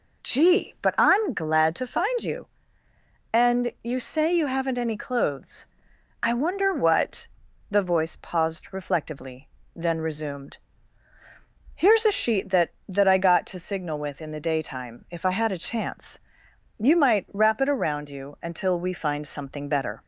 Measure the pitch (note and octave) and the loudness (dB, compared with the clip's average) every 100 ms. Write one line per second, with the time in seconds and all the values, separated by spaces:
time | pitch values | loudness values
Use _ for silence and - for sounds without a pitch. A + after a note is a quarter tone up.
0 | _ _ - B3+ F4 C4 - _ - - | _ _ -4 4 4 4 0 _ -2 4
1 | B3 G#4 G#4 G#3 D#3 D#3 D#3+ E3 B3+ - | 4 4 0 -2 0 4 2 0 -4 -2
2 | G4+ B4+ F#3+ D3 - _ _ _ _ _ | 0 0 -2 -6 -10 _ _ _ _ _
3 | _ _ _ A#3 A#3+ A#3+ A#3+ _ A#3 B3+ | _ _ _ 2 4 2 -2 _ -4 -2
4 | - D#4 D#4 F4 D4 C4+ C4 B3 A#3 G#3+ | 0 0 2 2 0 -2 -2 -2 -2 -4
5 | - B3 E3+ C#3 - - - _ _ _ | -4 0 0 -2 -8 -8 -8 _ _ _
6 | _ _ A3+ A#3+ D#4 G4 G4 E4+ E3 - | _ _ -4 0 -2 0 -2 2 2 2
7 | - - - - - _ - G3+ F3+ F3 | 0 -4 -10 -20 -20 _ -2 0 2 0
8 | D#3+ - - E3+ D#3+ D#3+ - F#3+ - E3 | 0 -6 -4 0 0 -2 -10 -12 -2 -2
9 | - D3 C3+ B2+ - _ - - E3+ D#3+ | -2 -10 -10 -12 -20 _ -20 -4 -2 0
10 | D#3+ D3 D3+ C#3+ C#3 - _ _ _ _ | -2 -2 -4 -6 -10 -16 _ _ _ _
11 | _ - - - _ _ - - F#4 A4 | _ -20 -20 -20 _ _ -20 2 4 6
12 | - - - G#3+ F#3 F#3 F3 _ - F#3+ | 4 2 0 0 2 2 2 _ -4 2
13 | F#3+ F#3+ F#3 F3 - F3+ - G3 F3+ D3+ | 4 4 4 4 0 -6 -4 -4 -4 -4
14 | D3 C#3 D#3 D3+ D#3+ D#3+ D3+ C3 B2 A#2 | -4 -6 -8 -4 -2 -2 -2 -6 -8 -10
15 | - E3+ F#3 F#3+ A3+ F#3 - A#3 D#3 - | -12 -4 -2 0 -2 -2 -2 -2 -4 -6
16 | - - _ _ _ _ _ _ A#3+ E4+ | -10 -10 _ _ _ _ _ _ 2 4
17 | C#4 G#3 - G3 G#3+ A3 C4+ C4+ E3+ D3 | 4 2 -2 2 2 2 0 0 0 -2
18 | D3 C#3 C3+ - E3+ E3 F#3+ F3 F3+ F3+ | -6 -8 -10 -8 -8 -2 0 0 -2 -2
19 | D3+ D3 D3 - C#3 C#3+ C#3+ D3 C3 G#2+ | -2 -2 -4 -4 -6 -8 -2 -2 -2 -8